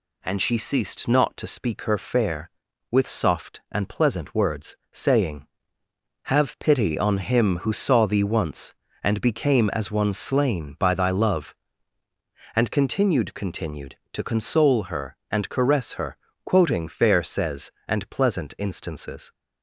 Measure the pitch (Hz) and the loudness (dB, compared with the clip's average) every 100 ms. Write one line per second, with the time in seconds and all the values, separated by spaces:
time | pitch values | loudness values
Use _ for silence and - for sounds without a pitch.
0 | _ _ - 98 - 117 - 139 101 - | _ _ -4 -2 0 0 0 0 -2 -4
1 | - 127 117 - 107 - 123 107 - 104 | 0 2 2 -2 -4 -4 -4 -6 -2 -2
2 | - 131 104 78 80 _ _ _ _ 127 | 0 -2 0 -4 -8 _ _ _ _ 0
3 | 131 - 104 87 - - _ 104 98 - | 2 0 2 0 -4 -20 _ -6 -6 0
4 | 156 92 71 110 95 73 - - _ - | 0 0 -4 0 0 -2 -10 -14 _ -2
5 | - 123 85 73 - _ _ _ _ _ | 2 2 2 -6 -14 _ _ _ _ _
6 | _ _ - 139 147 - - 143 95 78 | _ _ -2 0 0 -2 2 4 2 2
7 | 101 98 90 123 107 87 110 107 - 123 | 0 0 2 2 2 0 -2 -2 2 4
8 | 107 104 101 113 85 - - _ _ _ | 4 2 2 0 0 -4 -8 _ _ _
9 | - 104 123 113 143 131 110 107 107 107 | -2 0 0 0 0 2 2 0 -2 0
10 | 104 98 - 135 143 92 73 76 92 90 | 0 -2 0 0 0 -2 -6 -2 0 2
11 | 92 92 110 82 - _ _ _ _ _ | 0 2 0 0 -6 _ _ _ _ _
12 | _ _ _ _ - - 117 - 139 - | _ _ _ _ -4 -2 0 2 0 2
13 | 202 147 90 - 95 - 80 73 69 - | 2 2 0 -4 -6 -4 -6 -6 -10 -16
14 | _ - - 113 - 160 151 123 92 80 | _ -8 -2 -2 2 4 4 4 0 -6
15 | 67 _ _ 107 98 - 127 143 - - | -6 _ _ -4 -2 0 2 2 -2 -6
16 | 73 - _ _ - 185 170 95 80 - | -6 -8 _ _ 2 4 4 0 -4 0
17 | 113 92 85 - 82 71 - _ - 107 | 4 4 2 -2 -2 -4 -8 _ -4 -4
18 | - - 131 92 73 - 101 - - 76 | -4 0 0 0 -6 -6 -4 -4 -6 -8
19 | - 69 - _ _ _ | -8 -10 -14 _ _ _